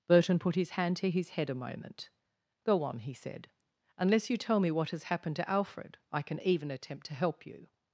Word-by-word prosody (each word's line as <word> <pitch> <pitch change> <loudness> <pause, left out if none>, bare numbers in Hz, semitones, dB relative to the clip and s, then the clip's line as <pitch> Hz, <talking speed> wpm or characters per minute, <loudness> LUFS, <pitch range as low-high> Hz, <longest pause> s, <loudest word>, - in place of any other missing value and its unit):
Burton 175 +1 +8
put 175 0 0
his 185 -2 +1
hand 180 -1 +1
to 190 +1 +1
his 180 -1 0
head 160 -6 -2
a 135 - -2
moment. 125 -1 -10 0.6
"Go 200 -7 +4
on," 120 -4 -5
he 135 +4 -8
said. 120 - -12 0.5
"Unless 215 +5 +4
you 240 - +3
tell 220 -2 +2
me 170 -3 +3
what 160 0 0
has 165 -3 -7
happened 170 -3 -2
to 175 - -2
Alfred, 195 0 -2 0.2
I 150 -1 0
can 155 +2 -6
even 170 -6 +1
attempt 135 +1 -9
to 150 - -9
help 170 0 -2
you." - - -16
175 Hz, 220 wpm, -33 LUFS, 150-185 Hz, 0.6 s, Burton